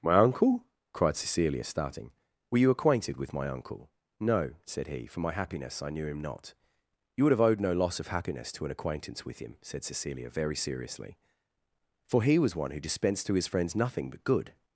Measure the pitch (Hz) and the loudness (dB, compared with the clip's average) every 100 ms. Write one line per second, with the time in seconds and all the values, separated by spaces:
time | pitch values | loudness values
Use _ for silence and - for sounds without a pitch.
0 | 80 90 117 127 254 247 _ _ _ - | 6 8 6 6 4 4 _ _ _ 2
1 | 80 73 - - 80 67 58 - 73 - | 2 2 -4 0 2 0 -4 -4 -6 -8
2 | 58 _ _ _ _ 120 131 127 156 123 | -14 _ _ _ _ 4 4 6 4 4
3 | - 64 67 71 69 65 - - - _ | 0 -6 -6 -4 -4 -4 -8 -12 -12 _
4 | _ _ 110 107 67 73 - - 67 67 | _ _ 0 2 0 -8 -10 -8 -6 -6
5 | 57 - 82 90 95 85 64 - 71 78 | -8 -4 -2 -2 -4 -6 -8 -8 -6 -4
6 | 76 73 76 60 - _ _ _ _ _ | -6 -6 -8 -10 -16 _ _ _ _ _
7 | _ - 147 117 113 107 98 87 90 - | _ 2 4 6 4 4 2 2 0 -2
8 | - 87 - 67 60 - 73 - 85 76 | -6 -4 -4 -8 -10 -8 -8 -4 -4 -4
9 | - 58 - - 57 - - 71 - - | -8 -12 -12 -12 -14 -14 -12 -10 -8 -6
10 | 71 65 60 80 78 76 - 64 60 - | -6 -8 -6 -4 -2 -2 -4 -4 -8 -12
11 | 50 - _ _ _ _ _ _ _ _ | -14 -18 _ _ _ _ _ _ _ _
12 | _ 123 120 170 131 82 69 73 78 - | _ 2 6 4 4 0 -4 -6 -6 0
13 | 101 101 - 95 - 92 87 107 123 - | 0 0 0 0 2 -2 0 0 -2 -2
14 | 67 - - 117 - _ _ | -8 -6 0 0 -2 _ _